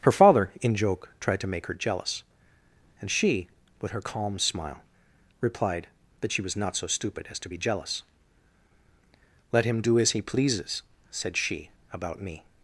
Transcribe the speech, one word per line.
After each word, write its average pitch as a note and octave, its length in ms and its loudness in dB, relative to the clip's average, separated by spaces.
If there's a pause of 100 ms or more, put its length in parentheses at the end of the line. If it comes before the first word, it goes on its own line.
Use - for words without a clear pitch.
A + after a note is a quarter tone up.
Her C3 100 8
father, B2+ 400 8 (100)
in A2+ 140 2
joke, G2 340 0 (100)
tried G2 220 -2
to G2 60 -4
make F2+ 200 -4
her F2+ 60 -4
jealous, - 500 -4 (760)
and G2 100 -8
she, A#2 380 0 (340)
with G#2 100 -4
her G#2+ 100 -6
calm G#2 400 -6
smile D#2 440 -4 (580)
replied G2 460 -2 (340)
that - 120 -4
she - 100 -4
was F#2 160 -6
not G2+ 180 -2
so - 120 -6
stupid - 440 -6
as - 100 -10
to - 80 -12
be F2 100 -10
jealous: G2 460 -4 (1500)
''Let A#2 120 4
him A2+ 160 0
do A#2 180 4
as A2+ 140 4
he G#2+ 80 0
pleases," B2 600 -2 (280)
said - 260 -6
she - 340 -6 (220)
about F2 280 -8
me. F2 240 -10 (180)